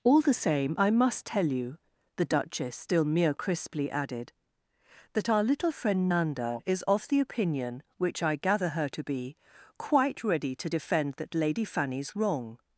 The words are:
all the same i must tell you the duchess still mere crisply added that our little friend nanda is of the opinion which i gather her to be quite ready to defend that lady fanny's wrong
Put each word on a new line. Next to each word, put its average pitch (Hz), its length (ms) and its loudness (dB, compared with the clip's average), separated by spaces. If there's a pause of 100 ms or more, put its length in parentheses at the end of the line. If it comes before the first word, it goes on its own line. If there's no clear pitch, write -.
all 285 180 8
the 285 120 2
same 147 440 0
i 196 140 2
must 233 360 2
tell 185 200 0
you 127 320 -2 (380)
the 175 80 0
duchess 135 520 -2
still 170 280 0
mere 156 300 4
crisply - 560 -4
added 127 420 -6 (800)
that 208 160 0
our 214 140 4
little 285 300 2
friend 185 360 0
nanda 143 600 0
is 185 160 -2
of 202 260 0
the 285 140 2
opinion 143 600 -2 (140)
which - 260 -2
i 156 140 0
gather 185 340 0
her 147 200 -2
to 147 140 -8
be 131 340 -6 (400)
quite - 460 0
ready 147 320 0
to - 140 -8
defend 151 460 -2
that - 200 -10
lady 160 300 0
fanny's 139 520 -4
wrong 139 420 -2 (200)